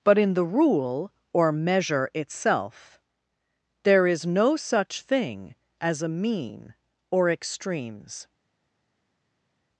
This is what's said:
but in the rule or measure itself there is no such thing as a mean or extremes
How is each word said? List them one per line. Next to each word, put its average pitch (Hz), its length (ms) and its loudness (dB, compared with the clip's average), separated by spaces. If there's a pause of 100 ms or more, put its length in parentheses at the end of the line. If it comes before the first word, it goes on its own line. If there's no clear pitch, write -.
but 202 140 6
in 202 160 2
the 180 120 2
rule 170 680 0 (220)
or 165 180 4
measure 156 600 0
itself - 880 -4 (840)
there 196 220 6
is 175 200 0
no 202 300 2
such - 460 -4
thing 120 540 -4 (240)
as 165 220 -2
a 165 80 -4
mean 160 640 -6 (360)
or 180 200 2
extremes 143 960 -8 (1500)